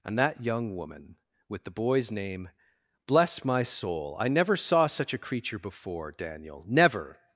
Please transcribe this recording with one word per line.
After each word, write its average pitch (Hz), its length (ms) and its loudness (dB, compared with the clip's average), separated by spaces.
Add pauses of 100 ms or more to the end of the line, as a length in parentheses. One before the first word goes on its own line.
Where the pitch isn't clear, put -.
And 104 160 -4
that 135 240 0
young 113 320 -2
woman, 78 420 -12 (300)
with 98 160 -8
the 98 80 -12
boy's 120 400 0
name, 95 380 -8 (580)
bless 165 380 2
my 127 180 2
soul, 80 560 -4
I 110 80 2
never 175 300 4
saw 165 300 4
such - 260 -2
a 131 40 -4
creature 117 420 -6
before, 87 520 -8
Daniel, 78 560 -12
never! 113 540 4 (140)